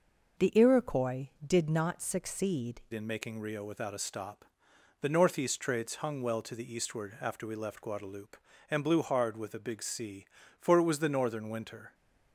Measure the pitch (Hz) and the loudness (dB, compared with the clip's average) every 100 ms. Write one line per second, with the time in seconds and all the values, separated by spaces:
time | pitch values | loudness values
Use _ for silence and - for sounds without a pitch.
0 | _ _ _ _ 185 214 247 254 - 135 | _ _ _ _ 4 8 8 8 4 -2
1 | 127 131 139 _ 147 180 151 160 165 - | 0 -4 -8 _ 2 4 4 0 0 -2
2 | - 185 - - 196 156 120 120 - 113 | -4 -4 -6 -4 -2 0 -4 -8 -10 -8
3 | 110 110 117 110 107 107 104 104 107 101 | -4 -4 -6 -6 -6 -6 -8 -6 -6 -6
4 | - 107 98 - - _ _ _ _ _ | -8 -8 -10 -12 -20 _ _ _ _ _
5 | 143 160 180 - 127 - - 120 113 - | 0 4 4 4 -4 -4 -2 -2 -2 -6
6 | 156 143 120 113 110 113 127 117 - 117 | -6 -4 -2 -4 -6 -10 -8 -6 -6 -6
7 | 101 117 123 - 110 110 107 - 117 104 | -10 -6 -8 -6 -8 -6 -6 -8 -8 -8
8 | 98 101 101 - _ - - 151 143 165 | -8 -12 -14 -20 _ -20 -6 -2 4 2
9 | - 131 117 107 107 113 110 107 - - | 4 2 2 -2 -8 -6 -6 -6 -8 -8
10 | 110 98 - - - _ - 175 170 147 | -8 -10 -16 -20 -20 _ 6 6 6 2
11 | 156 139 123 110 107 113 110 107 104 _ | 2 2 0 -2 -6 -8 -8 -14 -18 _
12 | _ _ _ | _ _ _